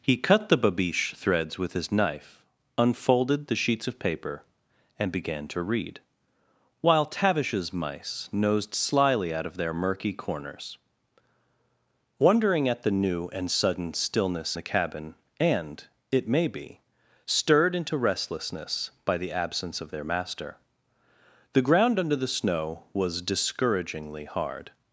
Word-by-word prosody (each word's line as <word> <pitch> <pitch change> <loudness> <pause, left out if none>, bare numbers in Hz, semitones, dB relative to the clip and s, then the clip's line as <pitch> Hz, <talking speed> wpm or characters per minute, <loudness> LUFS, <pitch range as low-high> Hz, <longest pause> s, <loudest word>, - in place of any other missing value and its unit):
He 130 -2 +4
cut 210 - +4
the 165 - +7
babiche 90 - +1
threads 80 +2 -1
with 90 -1 -3
his 90 -3 -4
knife, 75 -8 -1 0.3
unfolded 130 +4 +3
the 120 - 0
sheets 110 0 0
of - - -5
paper - - -4 0.5
and - - -1
began 75 -2 -5
to 90 - -4
read, 105 +3 -3 0.8
while 160 -2 +6
Tavish's 140 - 0
mice 75 -6 -6
nosed 105 0 0
slyly 135 - +3
out 80 +1 -3
of 85 - -9
their 80 -1 -2
murky 95 +4 -2
corners - - -8 1.4
wondering 190 - +5
at 120 0 -3
the 105 - +2
new 95 -3 0
and 90 -1 -5
sudden 85 -2 +1
stillness 85 -4 0
the - - -8
cabin 80 +1 -2 0.2
and, - - 0 0.3
it 130 -3 +2
may 155 +8 +3
be, - - -10 0.5
stirred 160 +4 +5
into 160 -3 -2
restlessness 120 - -2 0.2
by 90 - +1
the 90 +1 -6
absence 90 -2 -3
of - - -11
their 75 -1 -7
master. 90 +2 -4 1.0
The 135 - +6
ground 190 - +5
under 155 -5 +1
the 130 -1 -2
snow 85 -11 -2
was 90 -3 -1
discouragingly 75 -5 -1
hard. - - -6
100 Hz, 135 wpm, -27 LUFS, 85-140 Hz, 1.4 s, the